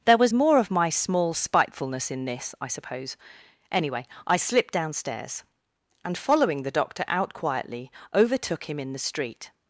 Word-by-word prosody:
There 230 0 +10
was 245 -1 +5
more 285 +4 +6
of 210 -5 0
my 170 -3 +2
small 175 0 +1
spitefulness 130 -3 0
in 130 0 -5
this, 125 -1 -6
I - - -5
suppose. 130 +1 -7 0.5
Anyway, 140 -9 -1 0.2
I 180 - +5
slipped 245 +6 +2
downstairs; 160 -4 -4 0.6
and, 175 0 -3
following 270 - +3
the 135 0 -4
doctor - - -1
out - - -1
quietly, 120 +2 -5 0.2
overtook 215 - +2
him 150 -2 -7
in 135 -1 -7
the 135 - -8
street. 120 -3 -5
165 Hz, 160 wpm, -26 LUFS, 135-225 Hz, 0.6 s, There